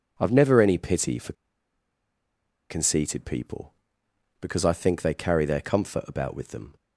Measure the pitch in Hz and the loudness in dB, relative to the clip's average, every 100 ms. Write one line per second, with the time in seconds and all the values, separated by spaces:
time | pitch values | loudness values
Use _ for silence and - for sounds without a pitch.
0 | _ _ 92 127 143 127 104 87 - 87 | _ _ 2 4 6 6 6 2 0 -2
1 | - 62 - - _ _ _ _ _ _ | -2 -6 -8 -14 _ _ _ _ _ _
2 | _ _ _ _ _ _ _ 82 73 80 | _ _ _ _ _ _ _ -4 0 0
3 | 76 65 - 65 60 - - _ _ _ | -2 -6 -8 -8 -8 -12 -14 _ _ _
4 | _ _ _ _ 90 90 87 85 95 82 | _ _ _ _ -6 2 2 2 0 0
5 | 82 76 - 85 73 73 - 98 - - | -2 -2 0 2 2 -2 0 -2 -2 -8
6 | - 69 67 - - 57 53 _ _ | -8 -6 -6 -8 -12 -12 -14 _ _